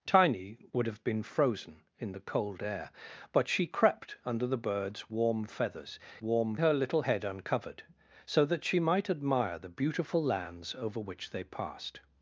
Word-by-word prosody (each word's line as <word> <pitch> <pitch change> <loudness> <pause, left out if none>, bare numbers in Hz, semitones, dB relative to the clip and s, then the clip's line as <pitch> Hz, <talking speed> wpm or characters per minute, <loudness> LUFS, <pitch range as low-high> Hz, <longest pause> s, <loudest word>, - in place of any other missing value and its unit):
Tiny 120 - +5 0.2
would 120 -2 +1
have 110 -1 -6
been 110 -1 0
frozen 105 - 0 0.2
in 110 -4 -5
the 95 - -9
cold 100 -1 -3
air, 105 -1 -4 0.4
but - - +4
she - - +2
crept - - +3
under 125 0 0
the 130 +1 +1
bird's 100 -3 -3
warm 110 -1 +1
feathers, - - -5 0.2
warm 110 -1 +1
her 160 -1 +6
little 145 +2 +2
head 130 -5 +1
uncovered, 95 -2 -3 0.4
so 150 -2 +5
that 170 0 -1
she 180 - +3
might 185 +5 +3
admire 135 - +1
the 95 +2 -13
beautiful 155 - 0
lands 85 - -2
over 110 -2 -5
which 95 -4 -8
they - - -5
passed. - - -8
115 Hz, 165 wpm, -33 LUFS, 100-145 Hz, 0.4 s, her